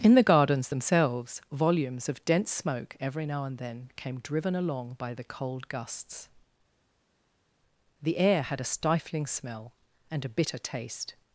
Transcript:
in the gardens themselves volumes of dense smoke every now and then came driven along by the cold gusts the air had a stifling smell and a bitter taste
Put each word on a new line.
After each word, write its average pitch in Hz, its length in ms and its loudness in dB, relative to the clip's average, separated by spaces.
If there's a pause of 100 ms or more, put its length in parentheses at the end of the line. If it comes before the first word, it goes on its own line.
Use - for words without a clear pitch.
in 220 120 12
the 247 80 8
gardens 143 460 6
themselves 127 720 0 (100)
volumes 143 580 0
of - 160 -8
dense 180 280 2
smoke 123 480 -6
every 147 260 -4
now 143 160 -4
and 135 160 -8
then 123 380 -10
came 127 240 -8
driven 156 340 -2
along 131 420 -4
by 120 160 -8
the 120 120 -10
cold 127 420 -8
gusts - 640 -12 (1700)
the 156 140 0
air 185 260 4
had 135 200 -4
a - 80 -6
stifling 156 560 -2
smell 117 480 -10 (360)
and 151 140 -4
a 131 60 -6
bitter 143 280 -2
taste - 580 -10 (180)